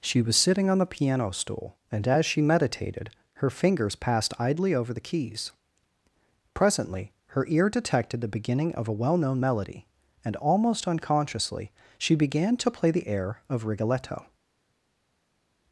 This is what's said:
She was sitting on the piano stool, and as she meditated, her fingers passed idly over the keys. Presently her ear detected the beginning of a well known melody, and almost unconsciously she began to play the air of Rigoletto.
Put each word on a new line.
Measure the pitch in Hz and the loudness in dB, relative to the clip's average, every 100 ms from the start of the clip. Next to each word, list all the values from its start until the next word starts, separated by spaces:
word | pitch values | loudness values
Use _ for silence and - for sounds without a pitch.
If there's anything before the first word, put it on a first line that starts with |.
She | - 123 | 0 0
was | 113 | 2
sitting | 113 - 190 190 | 2 4 4 4
on | 190 | 2
the | 185 | 0
piano | - 139 131 107 | 0 0 2 -2
stool, | - - 104 - _ _ | -4 -6 -8 -10 _ _
and | 107 104 | -2 2
as | 139 | 2
she | 160 - | 2 2
meditated, | 151 165 139 - 95 - - _ _ | 4 4 2 -2 -8 -8 -12 _ _
her | - 135 | -4 -4
fingers | - 175 180 104 | 2 2 2 -2
passed | - - 117 - - | -2 0 0 0 -2
idly | 120 156 190 | -2 0 0
over | 139 120 | 0 -2
the | 117 - | -8 -4
keys. | 170 127 107 - _ _ _ _ _ _ _ _ _ _ | -4 -4 -8 -12 _ _ _ _ _ _ _ _ _ _
Presently | - 202 202 98 92 101 _ _ | 2 2 2 -4 -6 -10 _ _
her | 139 - | -4 0
ear | 156 202 | 2 2
detected | 240 - 127 113 123 | 0 0 0 0 -6
the | 117 | -4
beginning | 104 107 127 165 | -4 -2 0 -2
of | - 113 | -2 -4
a | 107 | -2
well | 123 180 | 0 2
known | 139 131 | 0 0
melody, | 131 113 95 - - _ _ _ | 0 0 -4 -10 -18 _ _ _
and | - 101 | -8 -2
almost | 151 190 233 220 - | 0 2 2 0 -2
unconsciously | 165 - 151 143 117 - - 107 _ - _ | -4 2 0 0 -4 -6 -6 -10 _ -20 _
she | - | 0
began | 160 147 151 190 240 | 2 4 2 0 2
to | 240 | 0
play | - 165 | 2 2
the | 165 - | 2 -2
air | 101 92 110 _ | -2 -2 -6 _
of | 127 | -2
Rigoletto. | 110 107 110 131 - - - _ _ _ _ _ _ _ _ _ _ _ _ _ _ | -2 0 0 0 -2 -12 -12 _ _ _ _ _ _ _ _ _ _ _ _ _ _